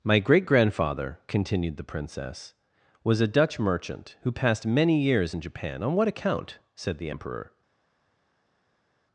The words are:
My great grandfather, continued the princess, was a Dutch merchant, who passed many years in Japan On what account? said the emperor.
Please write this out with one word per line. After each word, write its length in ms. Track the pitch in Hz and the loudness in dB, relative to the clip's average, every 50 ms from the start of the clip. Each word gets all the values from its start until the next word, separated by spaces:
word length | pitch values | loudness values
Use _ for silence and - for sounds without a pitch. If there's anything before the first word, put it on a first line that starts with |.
| _ | _
My 140 | 107 107 | 4 4
great 300 | 107 98 - 143 185 185 | 4 6 6 4 4 6
grandfather, 720 | - 143 123 113 107 - - 82 73 71 67 69 67 80 - _ | 4 4 6 6 4 2 0 0 0 0 -4 -6 -8 -8 -12 _
continued 500 | - - 107 95 - 107 92 85 82 76 | -2 0 0 0 0 0 -2 -2 -2 -6
the 60 | 67 73 | -8 -12
princess, 720 | - - 78 73 76 - - 67 65 - - - - _ _ _ _ _ _ _ _ _ _ _ | -8 -8 -8 -8 -8 -10 -10 -10 -10 -12 -14 -18 -20 _ _ _ _ _ _ _ _ _ _ _
was 180 | 113 113 107 | 2 4 4
a 60 | 113 | 2
Dutch 320 | 107 107 143 156 156 - - | 2 4 2 2 2 0 -2
merchant, 560 | 110 98 90 85 - - - - - - - _ _ | 0 0 0 0 -2 -8 -12 -12 -14 -20 -20 _ _
who 80 | 127 | -6
passed 340 | 120 - 131 123 110 - - | -4 0 0 0 0 0 0
many 340 | 113 113 139 160 170 160 151 | 0 2 2 2 2 2 2
years 360 | 139 135 131 107 90 82 - | 2 2 2 2 0 0 -4
in 80 | 85 | -6
Japan 420 | 78 82 - - - 80 67 67 92 | -8 -10 -12 -8 -10 -8 -8 -6 -4
On 100 | 127 165 | -2 0
what 140 | 196 220 | 0 0
account? 520 | 214 - - - 202 147 85 - - - - _ _ _ | -2 -4 -4 -4 -4 -4 -4 -6 -10 -18 -20 _ _ _
said 220 | - - 101 85 71 | -8 -6 -6 -6 -4
the 120 | 82 76 | -6 -8
emperor. 480 | 69 69 - 67 60 57 52 - _ _ _ _ _ _ _ _ _ _ _ _ _ _ _ _ _ _ _ _ _ _ _ _ _ _ _ _ _ _ _ _ | -8 -8 -8 -10 -10 -10 -12 -14 _ _ _ _ _ _ _ _ _ _ _ _ _ _ _ _ _ _ _ _ _ _ _ _ _ _ _ _ _ _ _ _